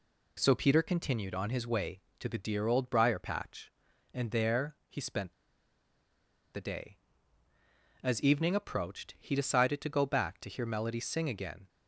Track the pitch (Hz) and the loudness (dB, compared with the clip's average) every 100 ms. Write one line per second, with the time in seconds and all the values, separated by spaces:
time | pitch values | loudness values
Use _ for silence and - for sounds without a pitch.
0 | _ _ _ - - 127 139 147 - 175 | _ _ _ 0 4 6 6 4 2 -2
1 | - 120 95 92 104 123 117 113 85 85 | 0 -2 -2 -4 -2 -2 0 0 0 -6
2 | _ _ 120 98 110 104 110 123 127 117 | _ _ -4 -4 -2 0 2 2 2 4
3 | 120 95 - 80 - - - _ _ _ | 4 2 -2 -4 -6 -14 -20 _ _ _
4 | _ 127 117 117 110 120 147 - _ - | _ -6 -2 0 2 2 -2 -10 _ -8
5 | - - 95 _ _ _ _ _ _ _ | -4 -4 -6 _ _ _ _ _ _ _
6 | _ _ _ _ _ - 98 87 80 - | _ _ _ _ _ -10 -8 -8 -10 -18
7 | _ _ _ _ _ _ _ _ _ _ | _ _ _ _ _ _ _ _ _ _
8 | 131 120 139 143 165 196 - 104 90 - | -2 2 2 4 2 0 -2 -4 -4 -8
9 | - - - 139 - 131 127 143 151 143 | -14 -18 -2 -2 2 2 4 0 0 0
10 | 139 131 87 - 104 - 117 110 113 113 | 2 0 -2 -6 -10 -4 -2 -2 -2 -4
11 | - 160 160 98 90 82 98 _ | -4 -2 -2 -4 -6 -8 -18 _